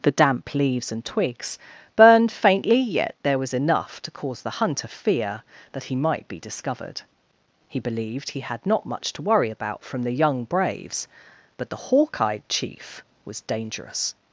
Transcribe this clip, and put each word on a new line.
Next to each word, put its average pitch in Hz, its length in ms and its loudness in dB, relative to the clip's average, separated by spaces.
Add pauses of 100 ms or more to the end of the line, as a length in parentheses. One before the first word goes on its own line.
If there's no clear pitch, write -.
The 156 80 4
damp 135 440 2
leaves 135 360 0
and 117 140 -6
twigs - 540 -4 (360)
burned 226 360 10
faintly, 208 480 4
yet 190 440 0
there 139 140 2
was 131 160 -2
enough 135 500 0
to - 80 -12
cause 131 300 -8
the - 80 -8
hunter 170 380 -2
fear 113 560 -2 (300)
that 135 120 -8
he 135 100 -4
might 143 340 0
be 90 100 -8
discovered. - 640 -10 (680)
He - 120 -6
believed 113 520 -6
he 139 100 -8
had 120 240 -8
not 208 220 0
much - 260 -6
to 147 100 -12
worry 170 280 2
about 107 320 -8
from 123 200 -6
the 120 100 -2
young 131 320 0
braves, 120 600 -4 (500)
but - 120 -6
the - 80 -8
hawk - 440 2
eyed 107 280 0
chief - 540 -6 (220)
was - 160 -10
dangerous. - 760 -6 (180)